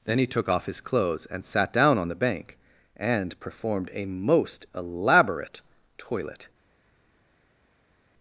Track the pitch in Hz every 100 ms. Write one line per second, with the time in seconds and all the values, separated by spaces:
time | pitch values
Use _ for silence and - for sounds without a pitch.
0 | - 120 127 120 98 90 - 92 - 127
1 | 90 82 - 90 - 107 95 117 147 117
2 | 85 85 123 87 - - _ _ _ -
3 | 110 117 90 - 95 - 113 101 90 -
4 | 98 92 104 160 101 - - - 87 87
5 | 107 170 120 78 - - _ _ _ -
6 | - 107 73 - - _ _ _ _ _
7 | _ _ _ _ _ _ _ _ _ _
8 | _ _